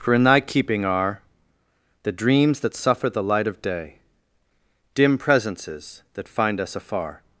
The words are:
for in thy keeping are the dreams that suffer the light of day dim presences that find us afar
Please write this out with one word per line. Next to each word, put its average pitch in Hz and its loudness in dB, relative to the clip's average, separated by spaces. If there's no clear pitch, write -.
for 120 2
in 123 4
thy 131 6
keeping 117 -2
are 95 -2
the 107 -4
dreams 135 2
that 113 -4
suffer 131 0
the 110 -2
light 104 0
of 101 -6
day 85 -8
dim 139 4
presences 104 -2
that 98 -10
find 107 -2
us 92 -8
afar 85 -8